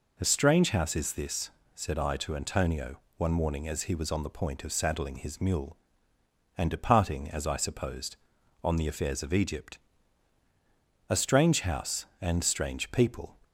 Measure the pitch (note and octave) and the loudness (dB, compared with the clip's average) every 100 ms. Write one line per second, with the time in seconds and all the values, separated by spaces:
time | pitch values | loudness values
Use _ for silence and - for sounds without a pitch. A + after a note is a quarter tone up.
0 | _ _ F#2 - C#3+ E3 F3 F2 D#2 D#2+ | _ _ 0 4 6 6 4 2 0 -2
1 | C#2 - D2 - - _ _ - - D#2 | -4 -6 -6 -6 -8 _ _ -12 -6 -2
2 | D2 C#2 - D2 C#2 G2+ F2 D#2 B1+ C2+ | -2 -2 -4 -6 -2 2 2 0 -6 -12
3 | _ _ E2 E2+ D#2 C#2+ D#2 D2+ - E2 | _ _ 0 2 0 -2 -4 -6 -4 -4
4 | D#2+ D#2 C#2 - D#2+ C2+ - - D#2+ D#2+ | -2 -4 -4 -4 -6 -4 -6 -2 -2 -2
5 | C#2 B1+ - - F#2 F2 C#2 - _ _ | -6 -6 -10 -4 0 0 -4 -14 _ _
6 | _ _ _ _ _ - D#2+ - - A2+ | _ _ _ _ _ -2 -2 -2 4 4
7 | F#2+ C#2 D#2+ D#2 D2+ C#2 - - C2 B1+ | 4 -4 -6 -6 -4 -2 -4 -6 -8 -8
8 | - - _ _ _ _ F2 E2 D#2 - | -10 -12 _ _ _ _ 0 2 0 -2
9 | D2+ C2+ C#2+ F#2 F#2+ D2 - - _ _ | -4 -2 0 2 2 -4 -10 -20 _ _
10 | _ _ _ _ _ _ _ _ _ _ | _ _ _ _ _ _ _ _ _ _
11 | _ G2+ - C3+ E3 D3+ F2+ C#2+ - - | _ -2 4 6 6 4 2 -2 -4 -8
12 | - _ F2+ E2+ - - C#2+ C2 - - | -8 _ 0 2 2 0 -4 -4 -4 2
13 | A#2+ - - - _ | 2 2 -14 -16 _